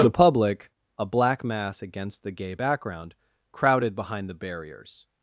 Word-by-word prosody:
The - - +9
public, 115 - +5 0.3
a - - -2
black 125 +6 +2
mass 105 -5 -4
against 100 +2 -10
the 100 - -7
gay 95 0 -9
background, 110 - -3 0.4
crowded 130 -6 +3
behind 105 -2 -6
the - - -9
barriers. 85 -3 -12
100 Hz, 150 wpm, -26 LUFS, 95-125 Hz, 0.4 s, The